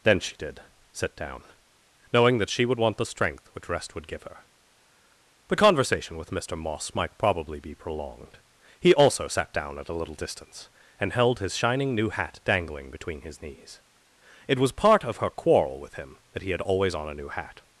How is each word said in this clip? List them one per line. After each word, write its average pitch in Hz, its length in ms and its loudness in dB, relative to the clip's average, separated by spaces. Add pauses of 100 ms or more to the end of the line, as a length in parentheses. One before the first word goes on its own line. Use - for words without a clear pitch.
Then 104 160 6
she - 160 -8
did - 260 -12 (320)
sit - 220 -6
down, 67 280 -12 (680)
knowing 120 280 6
that 98 100 0
she - 160 2
would 120 140 0
want 113 180 2
the 117 80 -2
strength 80 480 -4
which - 160 -16
rest 85 260 -6
would 78 120 -12
give - 160 -12
her. - 160 -18 (1080)
The 196 80 0
conversation 160 640 4
with 80 140 -10
Mister 90 240 -6
Moss 80 400 -8
might 92 240 -4
probably 80 400 0
be 76 160 -12
prolonged. 73 640 -10 (400)
He 175 140 6
also 131 340 6
sat - 260 -4
down 73 240 -6
at 71 120 -12
a 82 60 -6
little 80 200 -6
distance, - 540 -12 (300)
and 98 140 -2
held 123 260 2
his 95 160 -4
shining 135 380 0
new 110 160 0
hat - 360 -6
dangling 76 440 -2
between 76 320 -10
his 78 200 -14
knees. - 400 -16 (680)
It 135 120 2
was 131 120 2
part 208 340 4
of 113 120 -6
her 101 120 -2
quarrel 80 500 2
with 71 160 -16
him 67 220 -14 (160)
that - 100 -8
he 95 80 -4
had 87 100 -2
always 95 340 2
on 76 140 -6
a 73 40 -10
new 73 160 -10
hat. - 320 -12 (200)